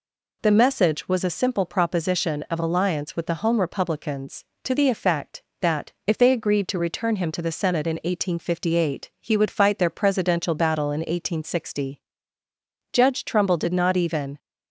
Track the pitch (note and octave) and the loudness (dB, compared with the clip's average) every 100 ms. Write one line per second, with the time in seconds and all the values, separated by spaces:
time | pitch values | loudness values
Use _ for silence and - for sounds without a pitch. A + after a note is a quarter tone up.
0 | _ _ _ _ G#3 G#3 B3+ - F3 D3+ | _ _ _ _ 4 6 4 4 0 0
1 | - F3+ F3+ - B3+ A3+ F3+ - E3+ F3 | -2 0 0 0 -2 0 -2 -2 0 0
2 | D#3+ F3+ E3+ D3 - D#3+ E3 F3 G3 D3+ | -2 -2 -2 -4 -4 -4 0 0 0 -2
3 | D3 - - E3 A3 A#3 F#3 - F3+ D#3 | -4 -6 -4 -2 0 0 0 -2 -2 -2
4 | - C#3 C3+ - _ _ - B3+ C#4+ A3+ | -4 -6 -8 -14 _ _ -4 0 0 0
5 | F#3+ D3+ - - _ _ - D3+ - _ | 0 -2 -6 -18 _ _ -2 -2 -6 _
6 | - A3 B3 B3+ G#3+ G#3 F#3+ F3 E3+ - | -4 4 4 4 2 0 0 -2 -4 -2
7 | A3+ G3+ E3 E3 E3 - F#3+ F3 D#3+ D#3+ | -4 -2 -2 -2 -6 -2 -2 0 -2 -4
8 | F3 F3+ - E3+ - E3+ E3+ E3+ D#3 C3+ | -4 -4 -4 -4 -2 -2 0 2 0 -2
9 | - _ - G#3 G#3 - G3+ G#3 E3+ - | -10 _ -2 2 2 2 2 2 -2 2
10 | G3+ F#3+ F3+ E3+ - D#3+ E3 D#3 D3 D3 | 0 2 0 0 0 0 0 0 0 -2
11 | E3 F3 - D#3+ - E3+ - - C3+ C#3 | -2 -4 -2 -6 -2 -6 -4 -6 -6 -8
12 | _ _ _ _ _ _ _ _ _ - | _ _ _ _ _ _ _ _ _ 2
13 | C4 B3+ - A3 G3 E3+ F3+ F3+ F3+ F#3 | 2 2 -2 0 2 2 2 2 2 2
14 | E3+ D#3 C#3 C#3+ _ _ _ | 0 -2 -4 -10 _ _ _